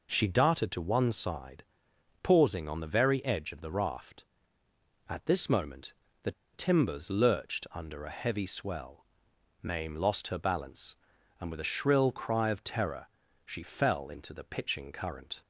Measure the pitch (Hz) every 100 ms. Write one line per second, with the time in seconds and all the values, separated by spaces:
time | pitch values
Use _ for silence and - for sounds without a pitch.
0 | _ - 98 104 147 165 101 - 82 120
1 | 123 110 - 80 65 65 _ _ _ _
2 | _ _ - 180 135 90 76 78 80 104
3 | 131 139 135 92 73 71 78 92 92 60
4 | - - - _ _ _ _ _ _ _
5 | - 90 - 190 - 113 73 67 - _
6 | _ _ 107 - _ - - 175 104 71
7 | 78 98 120 85 - - - 85 80 73
8 | 73 - 120 104 95 - 101 82 65 -
9 | _ _ _ _ _ _ 87 85 80 78
10 | 95 - - 87 95 87 69 - - -
11 | _ _ _ _ 85 78 78 - 139 139
12 | 131 - - 113 110 104 - - 92 67
13 | - _ _ _ - - - - 135 78
14 | 69 76 - 69 - - - - 69 -
15 | 90 67 69 -